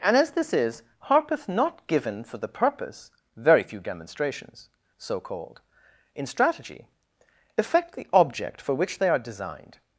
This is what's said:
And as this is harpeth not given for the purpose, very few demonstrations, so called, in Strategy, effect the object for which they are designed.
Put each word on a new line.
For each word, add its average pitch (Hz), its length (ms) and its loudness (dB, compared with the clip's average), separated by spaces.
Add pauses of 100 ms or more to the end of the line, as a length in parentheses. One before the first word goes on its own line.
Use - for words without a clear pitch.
And 220 160 4
as 320 140 2
this 330 220 -2
is 117 280 0 (180)
harpeth 285 480 0
not 226 400 -2
given 117 360 -2
for - 140 -12
the 107 100 -6
purpose, - 640 -4 (260)
very 123 260 6
few 101 180 -10
demonstrations, 92 920 -8 (280)
so 98 220 -6
called, 87 400 -12 (560)
in 139 100 -6
Strategy, - 640 -2 (720)
effect 339 380 0
the 254 180 -10
object 143 480 2
for 139 120 -2
which 165 260 -2
they 190 100 4
are 143 100 4
designed. 98 600 -10 (180)